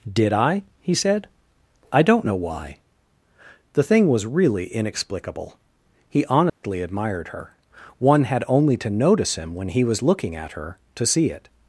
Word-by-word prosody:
"Did 105 0 +2
I?" 180 - +1 0.2
he 180 - -2
said. 200 +3 +1 0.6
"I - - +6
don't 225 +1 +4
know 100 - 0
why." 80 -5 -8 1.0
The 145 - +3
thing 220 +2 +4
was 115 -5 +1
really 115 - +1
inexplicable. 110 -1 -7 0.5
He 145 - 0
honestly 120 - 0
admired 95 -1 -6
her - - -14 0.5
one 145 +3 +5
had 125 -2 -2
only 135 -1 +3
to 115 - -6
notice 155 - +2
him 80 +1 -10
when 95 +1 -8
he 125 +6 +1
was 115 -2 -1
looking 180 - 0
at 80 -1 -11
her 80 +5 -12 0.2
to 120 - -4
see 160 +8 +3
it. - - -15
115 Hz, 165 wpm, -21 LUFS, 95-155 Hz, 1.0 s, I